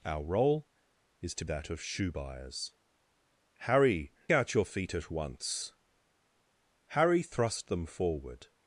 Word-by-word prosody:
Our 75 -2 -4
role 145 - +3 0.5
is 85 -2 -6
to - - -5
that 75 0 -5
of 80 - -6
shoe 95 -5 -2
buyers. 65 -3 -8 0.8
Harry, 120 - +5 0.2
out - - +5
your - - +5
feet 90 -3 -5
at 85 - -5
once!" 75 -6 -4 1.1
Harry 165 +4 +5
thrust 115 - -1
them 85 -3 -2
forward. 80 -8 -4
85 Hz, 125 wpm, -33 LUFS, 75-120 Hz, 1.1 s, Harry